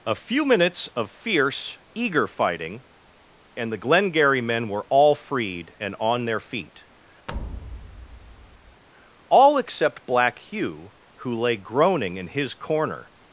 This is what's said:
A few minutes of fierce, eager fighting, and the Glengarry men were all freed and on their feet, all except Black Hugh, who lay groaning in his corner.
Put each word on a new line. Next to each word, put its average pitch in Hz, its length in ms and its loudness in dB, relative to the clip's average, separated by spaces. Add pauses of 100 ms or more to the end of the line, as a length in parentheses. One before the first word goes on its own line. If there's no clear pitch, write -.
A 110 120 0
few 285 320 -2
minutes 180 400 2
of 110 240 -6
fierce, 143 640 -2 (160)
eager 185 320 0
fighting, 90 560 -4 (720)
and 117 160 -6
the 110 60 -6
Glengarry 147 640 2
men 117 260 -2
were 104 220 -6
all 143 240 6
freed 101 680 -6
and 101 200 -6
on 120 260 0
their 110 140 -2
feet, - 460 -14 (2500)
all 277 300 8
except - 480 -2
Black 123 320 2
Hugh, 95 540 -8 (240)
who 123 180 -6
lay 117 220 0
groaning 113 600 0
in 92 120 -10
his 135 260 -4
corner. 135 560 -4 (240)